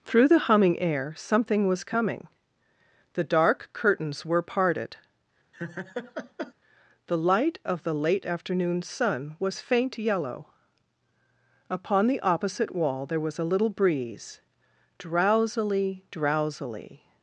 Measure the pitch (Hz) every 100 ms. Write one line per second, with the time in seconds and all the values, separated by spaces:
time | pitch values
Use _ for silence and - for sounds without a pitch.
0 | - 226 277 330 - 214 185 170 180 143
1 | 139 156 - 214 233 208 196 185 - 233
2 | 214 123 - _ _ _ _ _ _ _
3 | _ - 160 165 165 262 - - 214 190
4 | 156 143 160 170 170 - 185 147 113 -
5 | _ _ _ _ _ - 170 - 175 247
6 | 247 - - - 285 _ _ _ _ _
7 | - 170 170 190 311 - - 175 170 151
8 | 156 185 - 170 - 180 175 175 - -
9 | 233 131 147 156 190 190 - 240 262 240
10 | 220 196 139 120 147 _ _ _ _ _
11 | _ _ _ _ _ _ _ 185 - 196
12 | 226 269 190 170 196 - 226 175 156 131
13 | 135 165 156 151 165 190 220 202 190 147
14 | 120 107 - - _ _ _ _ _ _
15 | 165 170 190 220 226 233 208 196 196 190
16 | _ 165 147 151 151 147 131 107 - 143
17 | _ _